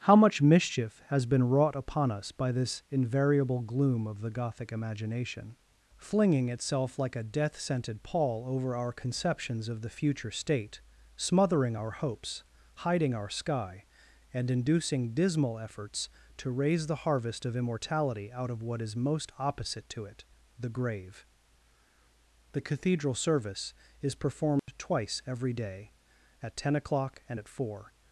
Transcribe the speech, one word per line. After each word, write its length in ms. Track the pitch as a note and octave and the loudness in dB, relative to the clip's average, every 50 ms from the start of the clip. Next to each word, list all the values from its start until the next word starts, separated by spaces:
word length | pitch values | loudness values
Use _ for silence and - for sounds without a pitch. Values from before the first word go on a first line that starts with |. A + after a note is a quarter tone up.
| - | 10
How 100 | - G3+ | 10 10
much 260 | G#3+ G#3+ G#3 - - | 10 10 8 6 6
mischief 640 | C#3 D3 D#3+ F3 - - - C3 A2+ A2 - - - - | 8 10 10 8 6 4 -2 -4 -4 -4 -8 -16 -6 -2
has 180 | C#3+ C#3 B2 | 0 0 2
been 160 | A#2 C#3 C3 B2 | 4 4 4 4
wrought 320 | B2 B2+ C#3 D3+ D3+ - | 6 6 4 4 4 0
upon 340 | C#3 B2+ - - D#3 C#3+ B2+ | -4 -8 -4 -2 0 0 0
us 220 | G#2 G2 G2 - | -2 -4 -8 -12
by 200 | - - C3 B2+ | -6 -4 -2 -2
this 300 | A#2+ B2+ B2+ A#2+ - - _ _ | 0 0 -2 -2 -4 -10 _ _
invariable 680 | C#3+ C3+ B2+ A2 A#2+ C#3 C#3 C#3+ D3 C#3+ C#3 B2+ B2+ B2 | 0 0 0 2 2 2 4 4 4 4 4 2 -2 -4
gloom 480 | A#2 G#2+ A#2 C3 C#3+ C3+ B2 A2+ A2 | -4 -4 0 2 2 2 2 0 -2
of 140 | G#2+ G#2+ G2+ | -4 -6 -6
the 100 | G#2+ A2+ | -8 -6
Gothic 400 | G#2+ B2 B2 A#2 - - A#2+ - | -6 -4 -6 -6 -6 -10 -12 -8
imagination; 880 | A#2 A2+ A2+ A2 A2 G#2 A2 A2 A2+ B2 B2 - - - G#2+ A2 A#2+ _ _ _ _ _ _ _ - | -8 -6 -6 -6 -6 -6 -6 -4 -4 -4 -6 -6 -8 -12 -14 -14 -18 _ _ _ _ _ _ _ -20
flinging 540 | - - - - G#3+ G#3+ G3 D#3+ C3 B2 A#2+ | -20 -8 -2 2 4 6 6 6 4 2 0
itself 480 | A#2+ A#2+ - - D3 C3+ C3 B2+ - | -2 -6 -4 -2 -2 0 -2 -2 -2
like 180 | - C3+ B2+ - | -4 -4 -4 -4
a 140 | B2 A2 A2 | -6 -8 -4
death 300 | G#2 D3 D3+ D3+ - - | -2 -2 -2 -2 -2 -8
scented 420 | - - C#3 B2 - - A2 G#2+ | -6 -4 -4 -2 -2 -6 -10 -10
pall 440 | - - - F3 D3+ B2+ A2+ A2 B2 | -10 -4 0 0 2 2 0 -4 -4
over 280 | B2+ C3 C3 B2+ C3 B2 | -4 -2 -2 -2 -2 -2
our 160 | A#2+ A#2+ A#2+ | -2 -4 -4
conceptions 760 | B2 - - B2 A#2+ - - F3 D#3+ - - - A#2+ A2+ A2 A2+ | -6 -4 -6 -6 -4 -2 -2 -2 -2 -2 -4 -6 -4 -4 -4 -6
of 140 | A#2 A2 A2 | -8 -8 -8
the 80 | G#2+ | -10
future 400 | - - D3+ D3 C3+ - - A2 | -6 -2 0 0 0 -2 -6 -8
state, 500 | - - - - D#3 B2 G2+ G#2 - - - - - - - - - | -8 -6 -2 0 0 0 -2 -6 -14 -20 -20 -20 -20 -20 -20 -20 -12
smothering 580 | - - - F3+ F#3 G3 F#3 F3+ D3 B2+ A#2+ A2+ | -8 -2 2 4 4 4 6 4 2 2 2 0
our 160 | A2 A2 A2 | -4 -6 -6
hopes, 540 | - - - C#3 G#2+ - - - - - - _ - - - - - | -6 -4 -4 -4 -4 -6 -10 -12 -12 -12 -14 _ -20 -20 -20 -20 -18
hiding 380 | - - E3+ F3 F3 D#3+ C3+ A#2+ | -6 -2 0 2 2 2 2 2
our 140 | A2 G2+ G2+ | -2 -4 -6
sky, 560 | - - - - D3 B2+ G#2 F#2 F#2 G2 - _ _ - - - - - - _ | -8 -6 -4 -2 -2 -2 -2 -6 -10 -16 -20 _ _ -20 -20 -20 -20 -20 -20 _
and 180 | - B2+ B2 B2 | -4 -2 0 2
inducing 640 | B2+ B2 A#2+ C#3 D#3+ E3+ - - D3+ C3 B2 A2+ | 2 2 4 4 4 4 2 0 -2 -2 -2 -2
dismal 460 | A2+ C#3+ F3+ G3 D#3+ D#3+ C#3+ A#2+ A2+ A2 | 0 2 2 2 4 2 0 0 -2 -6
efforts 500 | A2+ G#2+ - - G#2 G2+ - - - - - - - - - - | -10 -12 -10 -12 -14 -10 -8 -10 -10 -10 -12 -20 -20 -20 -20 -8
to 120 | - C3 | -6 -4
raise 360 | B2 B2+ C#3 D3+ E3+ E3+ D#3 | 0 2 2 2 2 2 0
the 180 | D3+ D#3+ C3 - | -2 -4 -2 2
harvest 400 | E3 D3 C3 A2+ A#2 A2+ - - | 2 2 2 0 -2 -6 -4 -6
of 100 | B2+ A#2 | -4 -2
immortality 800 | B2 B2 A#2 A#2 A2 - - D#3+ D#3 D3+ C3+ A#2 G#2 G2+ G#2+ | -2 -2 -2 -2 -4 -4 -2 0 0 0 0 -2 -4 -8 -10
out 180 | B2 B2 B2+ B2 | -8 -6 -6 -6
of 120 | A#2+ A2 | -6 -6
what 180 | A2+ A#2 A#2 A2+ | -4 -6 -4 -4
is 160 | A#2 G#2+ G#2+ | -4 -4 -2
most 360 | A#2+ B2 C#3 D#3 D#3 - - - - | -2 0 0 0 0 -4 -8 -8 -4
opposite 520 | C3 C#3+ C#3+ - A#2+ - - A2 - _ | -4 -4 -2 -4 -8 -8 -8 -10 -12 _
to 160 | - A#2 G#2 | -10 -10 -10
it, 180 | F#2 - - - _ - _ _ _ _ - | -10 -12 -20 -20 _ -20 _ _ _ _ -10
the 120 | A#2 A#2+ | -8 -6
grave! 560 | A2+ B2 B2 A#2+ A2 G2 F#2 F#2 G2 - - _ _ _ _ _ _ _ _ _ _ _ _ _ _ _ _ _ _ _ _ _ _ _ _ _ - | -4 -2 -2 -2 -2 -4 -8 -14 -18 -20 -20 _ _ _ _ _ _ _ _ _ _ _ _ _ _ _ _ _ _ _ _ _ _ _ _ _ -6
The 80 | C#3+ | -6
Cathedral 520 | C#3 - D3+ C3+ - F#3 F#3 D#3+ C#3+ C#3+ A#2+ | -2 -2 -4 0 2 2 2 2 2 -2 -2
service 600 | - - E3 D#3+ C#3+ G#2+ G#2 G2 - - - - - - - - - | 0 0 2 2 2 0 -2 -8 -8 -12 -12 -14 -18 -20 -20 -14 -4
is 140 | - C#3 - | -4 -4 -4
performed 580 | - - C#3 - - D#3+ D3+ D3 C#3 - - - - | -2 -4 -4 -2 0 0 2 2 2 0 -2 -16 -16
twice 420 | - - F3+ C3+ G#2+ - - - - | -4 -2 -2 -2 -2 -4 -8 -10 -8
every 260 | C3 B2+ A#2 B2+ B2+ | -8 -6 -4 -2 -2
day 400 | A#2+ A#2+ A2+ G2 F#2+ F#2+ G#2 - _ _ _ _ _ _ _ _ _ _ | -2 -2 -6 -6 -8 -12 -16 -18 _ _ _ _ _ _ _ _ _ _
at 140 | - A2 _ | -12 -10 _
ten 180 | - - C#3+ C#3+ | -4 -2 0 0
o'clock 460 | D3 - - D3+ C3+ C3+ C3 - - _ - | 0 0 0 0 0 0 -2 -6 -12 _ -10
and 100 | A#2+ | -10
at 120 | A2 G#2 | -10 -10
four. 460 | - - - C3 A2 G#2 G2 G#2 - _ _ _ _ | -12 -6 -6 -6 -6 -6 -10 -14 -18 _ _ _ _